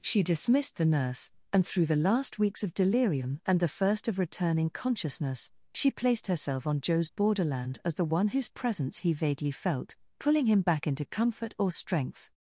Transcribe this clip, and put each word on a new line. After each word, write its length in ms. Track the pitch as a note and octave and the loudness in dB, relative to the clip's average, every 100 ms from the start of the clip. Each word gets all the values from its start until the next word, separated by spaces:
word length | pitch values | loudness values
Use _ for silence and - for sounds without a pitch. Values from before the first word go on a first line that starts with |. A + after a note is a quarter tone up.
She 220 | - G#3+ | 0 0
dismissed 540 | F3 E3 - C4+ C#4 - | 2 2 4 2 2 0
the 80 | |
nurse, 460 | D#3+ D#3 B2+ B2+ - - _ | 2 2 0 -2 -6 -12 _
and 120 | F#3+ | 0
through 200 | F3+ F#3 | 2 0
the 100 | D#3 | 2
last 440 | D3+ E3+ A#3+ C4 - | 2 2 0 -2 -2
weeks 240 | G#3 - | -2 0
of 100 | F#3 | -4
delirium 680 | - F#3 A#3+ A#3+ C#3+ B2 C#3 | 0 2 2 2 0 -4 -4
and 140 | - F3+ | 0 2
the 80 | E3+ | 0
first 400 | - G3 G#3 - | 0 0 0 -2
of 100 | F#3+ | -2
returning 520 | F3+ - E3+ E3 D#3+ | -4 -2 0 2 0
consciousness 800 | - B3+ A#3+ D3 - C#3 C3 - - - | -2 -4 -2 -2 -2 -2 -4 -6 -12 -10
she 180 | - C#4 | 0 0
placed 360 | - B3 A#3+ - | 0 0 0 0
herself 380 | F3 - C3+ | -2 0 -2
on 160 | D3+ D3 | 0 -2
Joe's 300 | - E3+ D#3+ | 2 0 0
borderland 680 | - G#3 G3+ D#3+ C3 B2 C3 | 0 0 2 0 -2 -4 -4
as 100 | F3 | -4
the 100 | D#3+ | -2
one 240 | D#3+ D#3+ G3+ | 0 2 0
whose 200 | C4+ B3 | 0 -4
presence 500 | - B3 G#3+ C3 - | -4 -4 -2 -2 0
he 140 | F3 | 0
vaguely 380 | D3+ D3+ C#3+ D3 | 0 0 0 -4
felt 440 | C#3 F#3+ C3+ - - - _ | -2 -2 -2 -6 -14 -20 _
pulling 280 | D4 D4+ A#3 | 0 2 4
him 140 | G#3 | 4
back 260 | F3+ D#3 - | 2 0 0
into 180 | C#3 | -2
comfort 480 | D3 - A#3 - A3+ - | -4 -2 -2 -2 -10 -2
or 140 | G3 | -2
strength. 600 | - - E3 C3 - - _ | -2 -2 -2 -2 -8 -20 _